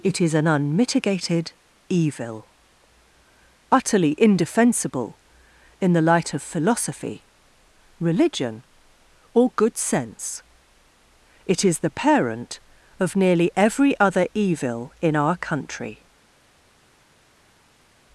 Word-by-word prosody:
It 190 -3 0
is 170 -3 +1
an 155 0 +2
unmitigated 170 - 0 0.4
evil, 135 -11 -3 1.2
utterly 205 - +3
indefensible 225 +3 +2 0.6
in 185 -2 +2
the 165 - +3
light 165 +1 +2
of 150 - -5
philosophy; 175 +11 -3 0.7
religion 165 - -1 0.7
or 245 +2 +5
good 220 +3 +1
sense. - - -3 1.0
It 190 -1 0
is 175 -5 +2
the 170 - -2
parent 145 - 0 0.4
of 185 -2 -2
nearly 180 -3 +3
every 235 +8 +3
other 195 -2 +3
evil 145 - -3
in 165 -3 +1
our 150 +4 +1
country. 160 -5 -8
175 Hz, 95 wpm, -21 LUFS, 150-205 Hz, 1.2 s, or